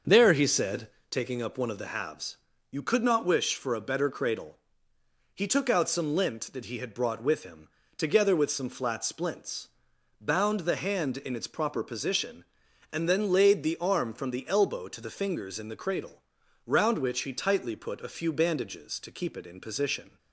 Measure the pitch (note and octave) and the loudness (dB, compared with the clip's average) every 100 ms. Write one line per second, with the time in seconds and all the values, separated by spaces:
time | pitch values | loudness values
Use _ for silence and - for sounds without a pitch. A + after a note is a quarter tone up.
0 | - G#3+ A3+ C#3+ C#3 - G2+ G#2 A2 _ | 8 8 8 6 4 2 0 -4 -8 _
1 | _ C3 A#2+ B2 A2+ - A#2+ G2+ F#2+ G#2+ | _ -6 -4 -4 -4 -4 -4 -4 -6 -6
2 | E2+ D2 - - _ _ _ C#3 - A#3+ | -8 -10 -12 -12 _ _ _ -8 0 2
3 | A#3+ A3+ F3+ D#3 - - C3+ A2+ G#2 C3+ | 4 2 2 2 2 -4 -2 -2 -2 0
4 | C#3 - B2+ G#2+ D#2 - _ _ _ _ | 0 0 -2 -2 -6 -16 _ _ _ _
5 | _ _ _ - G3+ C#4 C4+ F#3+ E3 F3 | _ _ _ -6 0 2 4 4 4 0
6 | D#3 D#3 F3+ A2+ - C3+ G#2 A#2+ A#2+ G#2+ | 0 0 0 -2 -10 -10 -8 -8 -6 -2
7 | B2 A2 B2 D3 F#2 D#2+ D#2 _ _ - | -2 0 0 0 -2 -18 -20 _ _ -6
8 | D#3 G#3 G3+ E3+ D3 - B2+ - B2+ A2 | 2 4 4 4 2 0 -6 -4 -4 -2
9 | - - E3+ A#2+ - - - _ _ _ | -6 -4 -6 -6 -10 -12 -14 _ _ _
10 | _ _ G#2+ D#3+ G#3 G#3+ D#3+ C3+ E3+ G3+ | _ _ -2 2 2 0 0 -2 -2 0
11 | C#3+ B2+ C3 A#2+ - - D3+ A#2+ G#2+ A2+ | -2 -4 -6 -6 -6 -4 -2 -2 -4 -4
12 | D3+ F#3+ E2+ E2 - _ _ _ _ D#3+ | -2 -2 -4 -12 -20 _ _ _ _ -2
13 | E3 F#3+ G#3 F3+ G3+ G3 D3+ E3 F3+ F#3 | 2 2 4 6 8 6 2 0 2 2
14 | A#2 A2 C3 B2 C3 G3+ F3+ G#2 F#2+ - | 0 -2 -4 -4 0 2 2 0 -8 -10
15 | A2+ - G3 D3+ F#2+ G#2 G#2+ A2+ F#3+ F#3 | -12 -6 -4 -4 -6 -8 -8 -6 -4 -4
16 | F2+ - _ _ _ _ - C#3+ G#3+ G3+ | -6 -16 _ _ _ _ 0 2 4 2
17 | C3 B2 C#3 B2+ G3 G3+ B2+ G#2+ - G#2 | 0 -2 -6 -2 0 0 0 -6 -6 -8
18 | A#2+ - E3 C#3 E3+ D3+ G2+ E2+ D2+ - | -10 -4 -2 0 0 0 -4 -10 -10 -12
19 | - - - F#2+ E2+ F2+ A2+ G#2 C#3+ - | -12 -8 -6 -6 -12 -12 -10 -4 -2 -4
20 | G2 _ _ | -8 _ _